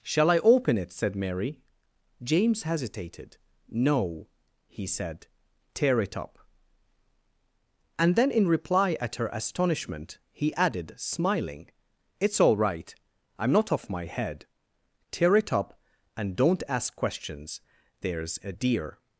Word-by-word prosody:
"Shall 155 +2 +3
I 175 -1 +6
open 235 - +6
it?" 90 -3 -5
said 100 +3 -3
Mary. 100 +9 -4 0.6
James 205 - +2
hesitated. 125 - -6 0.3
"No," 115 - 0 0.4
he - - -9
said; - - -5 0.5
"tear 130 -5 +3
it 100 -3 -5
up." - - -9 1.6
And 170 +2 +4
then 260 +4 +4
in 215 -4 +4
reply 170 +2 +2
at 120 - -4
her 115 -2 -2
astonishment, 120 - -3
he 150 +1 -2
added, 155 - 0
smiling: 70 0 -2 0.5
"It's 205 +1 +2
all 110 - +7
right, 100 -6 -2 0.4
I'm 115 +4 0
not 215 -2 +4
off 140 - -2
my 90 -3 -5
head. - - -6 0.7
Tear 175 +4 +4
it 215 0 +3
up, 100 - -2 0.4
and 100 -4 -4
don't 180 +2 +4
ask 125 -3 -2
questions, 75 +2 -6 0.4
there's 85 -2 -4
a 100 -1 -7
dear!" 115 -4 -2
125 Hz, 130 wpm, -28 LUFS, -, 1.6 s, all